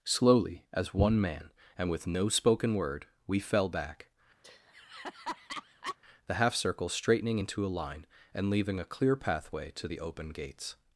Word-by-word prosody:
Slowly, 120 -8 +5
as 95 -1 -2
one 105 +3 +5
man, 80 -4 -3 0.3
and 90 0 -1
with 85 +1 -3
no 90 +3 +1
spoken 110 +1 +4
word, 75 -6 -3 0.2
we 95 +1 +1
fell 95 -1 +2
back, - - -7 2.2
the - - -2
half - - +4
circle 90 - 0
straightening 115 +4 +2
into 100 0 -2
a 95 -2 -3
line 75 -2 -7 0.3
and 100 +2 -1
leaving 100 -1 +1
a 85 - -6
clear 135 +6 +2
pathway 135 - -4
to - - -7
the - - -6
open 80 -1 -9
gates. 80 - -9
95 Hz, 155 wpm, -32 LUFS, 85-105 Hz, 2.2 s, Slowly